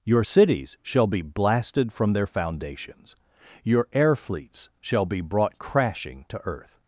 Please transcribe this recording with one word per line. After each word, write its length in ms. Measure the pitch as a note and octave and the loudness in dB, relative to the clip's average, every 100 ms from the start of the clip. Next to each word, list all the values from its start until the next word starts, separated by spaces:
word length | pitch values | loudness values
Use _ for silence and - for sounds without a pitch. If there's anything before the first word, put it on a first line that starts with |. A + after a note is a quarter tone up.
Your 200 | - A#2 | 2 2
cities 560 | G#2 F#3+ D#3+ F#2 C2+ - | 4 4 4 2 -4 -16
shall 260 | - C3 A2 | -2 0 2
be 140 | F#2+ | 0
blasted 680 | D#2 C#2+ G2+ A#2 A#2 C#3+ A#2+ | -4 -2 0 0 -2 -2 -4
from 220 | - G#2+ | 0 0
their 140 | G2+ G2+ | 0 -2
foundations. 880 | - E2 D#2+ D2 - - - - - _ _ - - | -4 -4 -6 -10 -12 -16 -20 -20 -20 _ _ -20 -8
Your 240 | A2+ A#2+ - | 0 2 2
air 240 | C3+ D#3 | 2 4
fleets 540 | C#3+ - F2 D2+ - - _ | 2 -2 -8 -8 -20 -20 _
shall 260 | - A#2 | -2 0
be 160 | F#2+ F#2+ | 0 -4
brought 380 | E2 G#2 G#2 _ | -2 0 0 _
crashing 640 | - C#3 B2 - D2 C2 - | -2 0 0 -4 -14 -16 -14
to 120 | G#2 | -10
earth. 320 | - D2+ - _ | -8 -10 -12 _